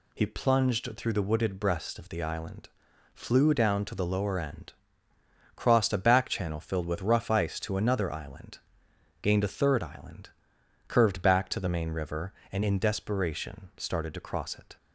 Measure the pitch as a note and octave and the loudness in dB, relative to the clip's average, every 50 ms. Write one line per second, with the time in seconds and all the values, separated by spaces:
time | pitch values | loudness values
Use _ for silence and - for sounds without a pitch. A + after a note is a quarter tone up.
0 | _ _ _ - G#2 - _ - - C3+ C3 C3+ C3 B2+ A#2+ - - B2 A2 - | _ _ _ -2 -2 -2 _ -2 2 2 4 4 4 2 2 0 -4 -6 -10 -4
1 | - A#2 G#2+ G#2 G2 G2 A2 A2 A2+ G#2+ G2 G2 G2+ G2+ F2 E2 - - - - | -4 0 0 0 2 2 0 2 0 -2 -2 0 0 0 0 0 -4 -10 -12 -14
2 | F#2+ - - E2+ E2 D#2+ D#2+ D#2+ D#2+ E2+ F#2 F#2+ - - _ _ _ _ _ _ | -12 -8 -6 -4 -2 -2 -2 -4 -6 -8 -10 -14 -16 -18 _ _ _ _ _ _
3 | _ _ _ - - - B2 B2+ C#3+ D#3 D3+ - A2+ G#2+ G2+ G2+ G2+ - G#2+ F#2+ | _ _ _ -18 -2 2 4 4 6 4 4 4 4 4 2 0 -2 -4 -4 -4
4 | F2+ F2 F#2 F#2+ G2+ G#2 F#2+ F2+ D#2+ D2 D2 D2+ D2 - _ _ _ _ _ _ | -2 0 0 0 0 0 -2 -2 -2 -4 -8 -10 -14 -18 _ _ _ _ _ _
5 | _ _ _ _ _ _ _ _ _ _ _ - - B2 A#2 A2+ G#2+ - - F#2+ | _ _ _ _ _ _ _ _ _ _ _ -2 4 4 4 4 4 2 -2 2
6 | F#2 A#2 A#2+ B2+ B2 - - - F2 D#2+ D#2 D2+ - - F#2+ F2+ E2+ E2+ E2+ E2+ | 4 6 6 6 4 0 -4 -4 -4 -4 -4 -6 -4 -2 -2 -2 0 -2 -4 -2
7 | F#2 G#2 A#2 A2+ - - A2 G#2+ F2 D#2+ - - - - G2 F#2+ G#2 A#2+ B2+ A2+ | 2 2 2 2 2 2 2 2 2 0 -4 -10 -6 -4 -2 0 2 2 2 0
8 | G2+ E2 - D#2 D2 C#2 C2+ - - - - - _ _ _ _ _ _ _ _ | -2 -4 -4 -6 -8 -10 -14 -14 -16 -18 -18 -20 _ _ _ _ _ _ _ _
9 | _ _ _ _ - G#2 G#2 G#2 G2 F#2+ - - C#3+ C#3 C#3 A#2 F2 C#2+ - D#2 | _ _ _ _ 2 4 4 4 2 0 0 0 2 2 2 0 -2 -6 -10 -12
10 | D#2 D#2 E2 F2+ F#2 - _ _ _ _ _ _ _ _ _ _ _ _ - B2+ | -14 -14 -14 -16 -18 -18 _ _ _ _ _ _ _ _ _ _ _ _ 4 4
11 | A#2 G#2 F#2+ - - F#2+ F#2 F#2 G2 - - - F#2+ F2+ F2 E2+ E2 D#2+ D#2+ D#2+ | 4 4 2 2 4 4 4 4 2 -2 -6 -2 -2 0 0 0 -2 -2 -2 -4
12 | D#2 - D#2 D#2 E2+ G2 _ - - - - G2 G#2 G#2 G2+ F#2+ A2+ G#2+ G#2 - | -4 -4 -4 -4 -6 -6 _ -16 -18 -6 -4 -2 0 0 0 2 2 0 0 -2
13 | _ - G#2 G2 F#2 E2 D2+ - - - - - F#2 - _ - - - F#2 E2+ | _ -4 -2 0 0 -2 -2 -4 -8 -10 -10 -12 -16 -18 _ -12 -6 -4 -2 -2
14 | D#2+ D#2+ D#2 F2+ - - - E2 D2 - - - - _ - _ _ _ | -2 -4 -6 -8 -8 -4 -4 -4 -4 -6 -10 -14 -14 _ -20 _ _ _